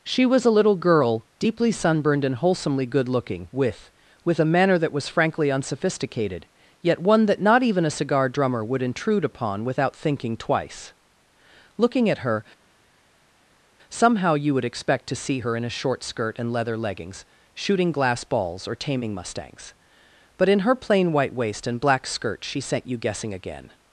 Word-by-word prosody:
She 255 - +2
was 255 -1 +4
a 235 - +7
little 210 -1 +6
girl, 150 -11 +3
deeply 230 +1 +1
sunburned 150 -6 +1
and 130 -1 -1
wholesomely 150 -4 0
good 130 +1 0
looking, 110 -8 -4
with - - -3 0.3
with 170 -1 +1
a 160 - +5
manner 180 +3 +5
that 160 -2 -1
was 145 -2 -4
frankly 160 -3 +2
unsophisticated, 135 - -4 0.4
yet 170 -3 +2
one 215 +5 +5
that 195 -4 +1
not 225 +6 +6
even 200 -9 +2
a 150 - 0
cigar 140 -3 0
drummer 125 -3 -1
would 130 +4 -3
intrude 130 - -1
upon 110 -2 -5
without 130 +1 -1
thinking 130 -7 -3
twice. - - -4 0.8
Looking 240 +1 +2
at 190 - +1
her, 110 -3 -2 1.4
somehow 220 -8 +3
you 150 0 +1
would 130 -2 0
expect 125 +1 -2
to 135 - -4
see 130 +1 -4
her 120 -2 -3
in 115 +1 -4
a 120 - -5
short 125 +1 -3
skirt 110 -2 -5
and 120 -1 -4
leather 115 -1 -3
leggings, 95 -5 -8 0.3
shooting 180 -4 0
glass 130 -4 0
balls 90 +1 -4
or - - -5
taming 120 -4 -4
mustangs. 90 -3 -12 0.6
But 185 - +4
in 200 +1 +6
her 250 +7 +4
plain 195 -8 +2
white 140 -5 +1
waist 110 -4 -4
and 120 0 -3
black 135 -1 +2
skirt - - -4
she 140 - -5
sent - - -4
you 125 0 -5
guessing 110 -2 -5
again. 75 -7 -13
140 Hz, 175 wpm, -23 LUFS, 120-180 Hz, 1.4 s, a